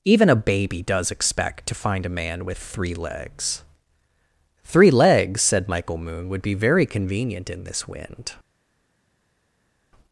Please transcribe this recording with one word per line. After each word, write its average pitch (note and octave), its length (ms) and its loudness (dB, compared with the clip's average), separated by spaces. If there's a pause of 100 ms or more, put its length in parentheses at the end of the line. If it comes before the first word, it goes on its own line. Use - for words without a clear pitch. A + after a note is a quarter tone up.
Even G#3 260 6
a C3+ 60 8
baby G2 460 -2
does F#2 300 -2
expect - 560 -4
to - 80 -6
find F#2+ 300 -4
a F2+ 40 -4
man F2 360 -6
with F2 120 -8
three F2 380 -6
legs." - 680 -8 (1000)
"Three F3+ 260 8
legs," A#2+ 500 4
said G2 260 2
Michael E2+ 300 -4
Moon, E2+ 320 -8
"would F#2+ 120 -4
be G#2 120 -2
very B2+ 320 2
convenient G2 640 -4
in F2+ 140 -10
this - 240 -10
wind." - 460 -14 (1800)